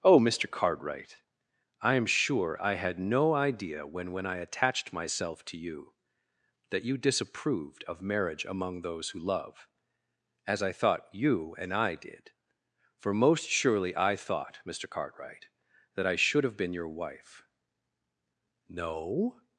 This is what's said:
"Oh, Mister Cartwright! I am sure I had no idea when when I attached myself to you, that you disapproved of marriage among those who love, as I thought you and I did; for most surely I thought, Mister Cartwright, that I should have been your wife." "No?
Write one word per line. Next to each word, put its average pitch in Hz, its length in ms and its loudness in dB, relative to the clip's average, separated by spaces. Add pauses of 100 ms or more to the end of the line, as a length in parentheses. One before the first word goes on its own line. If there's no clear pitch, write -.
"Oh, 185 160 12
Mister 113 300 4
Cartwright! 73 680 -2 (640)
I 123 140 4
am 117 100 2
sure 95 560 0
I 98 140 0
had 90 220 -2
no 127 360 2
idea 101 520 -2
when 87 280 -8
when 95 120 -4
I 92 120 -4
attached - 560 -2
myself 82 500 -6
to - 140 -12
you, 80 360 -10 (760)
that 95 160 -2
you 131 100 0
disapproved 120 880 -2
of 85 180 -8
marriage 95 440 0
among 92 340 -4
those 85 300 -6
who 85 100 -10
love, 87 480 -4 (800)
as 101 140 -2
I 95 100 0
thought - 400 0
you 95 460 0
and 92 160 -6
I 101 220 0
did; - 360 -20 (640)
for 101 180 -2
most 139 360 4
surely 98 440 2
I 95 220 2
thought, - 480 -4
Mister - 240 -10
Cartwright, - 640 -10 (460)
that 92 120 0
I 90 80 2
should 139 300 2
have 110 100 -4
been 90 160 -2
your 87 160 -6
wife." 78 560 -10 (1300)
"No? 87 720 -4 (180)